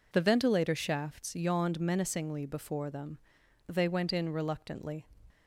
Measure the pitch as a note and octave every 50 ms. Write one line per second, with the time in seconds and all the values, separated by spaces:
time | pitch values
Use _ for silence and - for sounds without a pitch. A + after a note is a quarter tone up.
0 | _ _ - F3+ E3+ G3+ A3+ A#3+ B3+ B3 A3 F3 E3 E3+ D#3+ - - - D#3 C#3+
1 | D3 D3+ - - - - - F3 E3+ F3 F3+ F3 E3+ F3 E3+ D#3+ E3+ E3+ F3+ F#3+
2 | F#3 - - F3 D#3 D#3 D3+ D3 C#3+ C#3 D3+ D3 - - D#3 D3 D3 D3 C#3 C#3+
3 | C#3+ D3+ D#3 - _ _ _ _ _ _ _ _ _ - E3+ F3+ F3 F3 F3 F3+
4 | F3+ F3 F3+ F3 E3+ E3 D#3 D#3+ D#3 D#3 D#3 D3+ _ - D3+ - - D3+ D3+ D#3
5 | - - - - - - - _ _